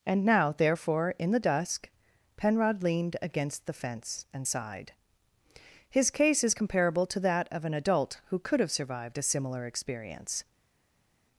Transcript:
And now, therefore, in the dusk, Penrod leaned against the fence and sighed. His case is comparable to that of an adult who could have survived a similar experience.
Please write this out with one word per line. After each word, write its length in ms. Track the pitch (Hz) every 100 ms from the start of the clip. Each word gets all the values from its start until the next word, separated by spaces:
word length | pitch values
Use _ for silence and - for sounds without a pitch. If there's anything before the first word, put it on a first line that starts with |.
And 180 | - 196
now, 300 | 202 214 147
therefore, 600 | - 156 165 - 156 170 -
in 140 | 170
the 80 | 240
dusk, 500 | 208 143 175 - - _ _ _ _ -
Penrod 460 | 214 220 220 208
leaned 340 | 180 170 170 -
against 440 | 170 151 143 -
the 80 | -
fence 520 | 151 127 113 - - -
and 140 | 135
sighed. 480 | 131 131 110 98 - _ _ _ _ _ _ - - - _
His 220 | 262 220
case 320 | - 302 294
is 100 | 233
comparable 540 | - 208 185 175 165 180
to 140 | 202
that 280 | 185 175 -
of 120 | 170
an 100 | 160
adult 480 | 151 170 170 131 - _
who 140 | 185
could 200 | - 294
have 120 | 180
survived 460 | - 135 123 120 131
a 40 |
similar 440 | - 147 131 127 120
experience. 800 | - - 120 107 76 - - - _ _ _ _ _ _ _ _